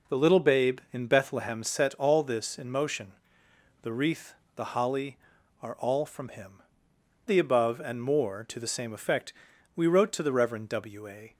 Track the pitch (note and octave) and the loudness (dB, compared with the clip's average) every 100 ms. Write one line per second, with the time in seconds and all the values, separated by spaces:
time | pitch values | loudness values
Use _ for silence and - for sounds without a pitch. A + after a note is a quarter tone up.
0 | _ C3+ D#3 F#3 D3+ C3+ B2+ B2+ _ B2 | _ 2 6 6 6 6 4 0 _ -8
1 | A#2+ C3+ C3+ B2 G#2+ A2+ A2 - C#3 - | 4 4 4 -6 -6 -6 -6 0 -2 2
2 | C#3+ D#3 C#3 A2+ - - B2 C3 D3 - | 4 4 2 -4 -4 -10 -6 -4 -4 -6
3 | G2 _ _ _ _ _ _ _ A2+ A#2 | -12 _ _ _ _ _ _ _ -8 -2
4 | D3+ - - - _ - A2 A#2+ B2 C3+ | -2 -2 -10 -20 _ -10 -6 -2 0 -2
5 | C#3 B2+ _ _ _ _ A#2 - B2 C3+ | -6 -12 _ _ _ _ -14 -6 -2 -2
6 | D3+ - B2+ - F#2+ G2 _ _ _ _ | -2 -8 -14 -14 -18 -20 _ _ _ _
7 | _ _ - F#3+ C#3+ B2 A#2 A#2+ D3 A#2+ | _ _ 0 2 4 4 2 -2 -8 -6
8 | B2 D3 A2 G2 A2+ B2 A#2 - A#2 G#2+ | 0 0 0 -6 -12 -10 -8 -6 -8 -6
9 | - C#3 - - - _ _ - E3 F#3 | -2 -2 -4 -20 -20 _ _ -2 4 6
10 | G#3+ - D3+ B2+ A#2+ A2+ A2 A2+ G#2+ G2+ | 4 0 0 2 2 0 -6 -6 -6 -14
11 | G#2 G#2 A2 | -14 -16 -18